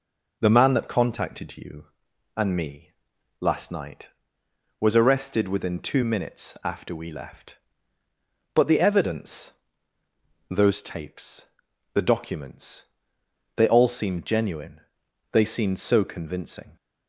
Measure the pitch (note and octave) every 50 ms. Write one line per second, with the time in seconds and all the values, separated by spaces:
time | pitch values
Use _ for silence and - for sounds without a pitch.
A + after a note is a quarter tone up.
0 | _ _ _ _ _ _ _ _ - G#2+ A2 A#2+ C3 C3+ C3 A#2 - - - B2
1 | A#2+ B2 A2+ - G2 - - - E2 D2 - - - - - D2+ D2+ _ _ _
2 | _ _ _ _ _ _ _ A2 G#2+ G2 F2+ F2 E2 C#2+ C#2+ C#2+ D2+ _ _ _
3 | _ _ _ _ _ _ _ _ F2 F2 D#2 - - - F2 D#2+ C#2+ D2 - _
4 | - - _ _ _ _ _ _ _ _ _ _ _ _ _ _ A2 A2 G#2 A#2
5 | A2+ B2+ C3+ C3+ - - - A2+ G2+ F#2+ F#2+ F#2+ F2+ F2+ F2 E2+ - - - C3+
6 | A#2+ A2+ A2+ G2 E2 - - - - - - - - F2 E2 - - - F2+ D#2+
7 | D#2+ E2 D#2 C#2 C#2+ - - - - - - _ _ _ _ _ _ _ _ _
8 | _ _ _ _ _ _ _ _ _ _ _ D#3+ C#3+ C3+ D#3+ D3 E3 G3+ G3 G#3
9 | D3 F#2 D#2+ D#2+ - - - - - - _ _ _ _ _ _ _ _ _ _
10 | _ _ _ _ _ _ _ _ _ _ F#2 F#2+ G2+ G2+ G2 - - - - E2+
11 | D2+ C#2+ _ - - - - - - _ _ _ _ _ _ _ _ _ _ G2+
12 | F#2 G2+ A#2 A2 - - F#2+ D#2 C#2+ C2 - - - - - - - _ _ _
13 | _ _ _ _ _ _ _ _ _ _ _ - A2 - A2+ A#2+ B2+ A#2+ - -
14 | A2+ G2 F2+ E2+ D#2 - A2 A2 A2+ G2+ E2 D2+ D2 E2+ D#2 - _ _ _ _
15 | _ _ _ _ _ _ - A2+ G#2+ G#2+ - - A2 G2 F#2+ - - - B2 A2
16 | G2 - - F2 E2 D2+ F2+ F2+ - - - - - - - _ _ _ _ _
17 | _